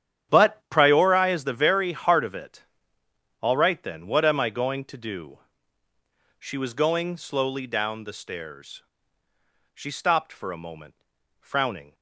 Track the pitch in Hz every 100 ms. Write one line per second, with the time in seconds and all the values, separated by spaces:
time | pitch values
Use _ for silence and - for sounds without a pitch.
0 | _ _ _ 156 208 - _ 156 143 147
1 | 185 185 185 175 135 120 151 196 185 151
2 | - 170 113 90 71 - _ _ _ _
3 | _ _ _ _ 113 131 175 180 - 80
4 | 90 135 156 147 117 110 127 135 135 135
5 | 110 95 73 67 _ _ _ _ _ _
6 | _ _ _ _ - 139 127 117 151 170
7 | 175 170 - 143 135 135 127 110 107 110
8 | 104 - - 87 80 69 76 - _ _
9 | _ _ _ _ _ _ _ - 143 -
10 | 185 165 - - 98 85 82 80 76 _
11 | _ _ _ _ _ 139 131 90 71 _